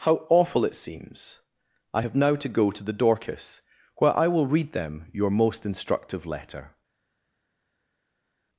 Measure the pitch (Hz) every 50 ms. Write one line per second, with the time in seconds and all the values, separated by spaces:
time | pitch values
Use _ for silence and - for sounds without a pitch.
0 | - 160 160 156 - - 170 175 175 - - 123 113 - - - - - 82 78
1 | - - - - - - - - _ _ _ _ _ _ _ _ _ _ - -
2 | 113 113 110 139 139 147 147 143 - 127 104 113 107 101 95 - 104 98 107 -
3 | 127 113 110 107 - - - - - - - - _ _ _ _ _ _ _ -
4 | 151 147 - - 165 175 175 165 147 131 143 165 156 147 - 92 82 78 76 78
5 | 82 - - 101 104 101 101 107 113 113 104 - - 104 98 - - - 98 -
6 | - - - 87 80 82 78 71 - - - 73 69 71 _ _ _ _ _ _
7 | _ _ _ _ _ _ _ _ _ _ _ _ _ _ _ _ _ _ _ _
8 | _ _ _ _ _ _ _ _ _ _ _